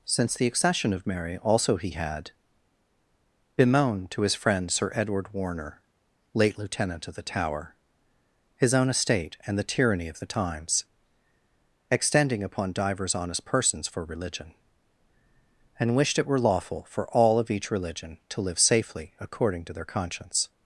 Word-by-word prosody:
Since 120 -3 +2
the 125 - +2
accession 125 - +2
of 95 0 -7
Mary 90 -2 -5
also 110 +4 +3
he 95 - -7
had 75 -2 -7 1.2
"bemoaned 125 -8 +4
to 105 - -3
his 100 -1 +3
friend 95 -5 0
sir 100 +2 +1
Edward 100 -4 -2
Warner, 85 -6 -7 0.5
late 105 -2 +3
lieutenant 100 -5 -5
of - - -12
the - - -11
Tower, - - -5 0.8
his 130 -1 +3
own 130 0 +4
estate 115 -9 +1
and 100 - -3
the 105 - 0
tyranny 105 - +1
of 80 - -12
the - - -9
times, 85 -1 -1 1.1
extending 140 -8 +3
upon 95 -1 -5
divers 100 -2 -1
honest 90 -1 -4
persons - - +2
for 90 - -8
religion, 85 0 -9 1.3
and 120 0 +1
wished 145 +1 +3
it - - +2
were 140 -2 +2
lawful 95 -7 0
for - - -5
all 115 -1 +6
of 115 -1 0
each 105 +1 -3
religion 85 -5 -5
to 110 - -5
live 90 -3 -4
safely 110 -9 +4
according 85 -1 -3
to - - -11
their - - -10
conscience. - - -2
100 Hz, 155 wpm, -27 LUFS, 85-115 Hz, 1.3 s, all